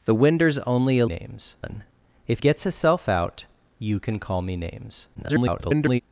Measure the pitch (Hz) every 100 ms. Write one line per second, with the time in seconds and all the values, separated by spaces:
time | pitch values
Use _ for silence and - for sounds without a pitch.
0 | - 110 143 165 165 143 123 123 131 127
1 | 120 85 - 110 - - - 107 - _
2 | _ _ - 117 139 151 196 - 160 175
3 | - 90 85 - - _ _ _ 110 101
4 | - 107 - 92 92 90 85 107 110 -
5 | - - - 143 247 87 - 151 147 123
6 | _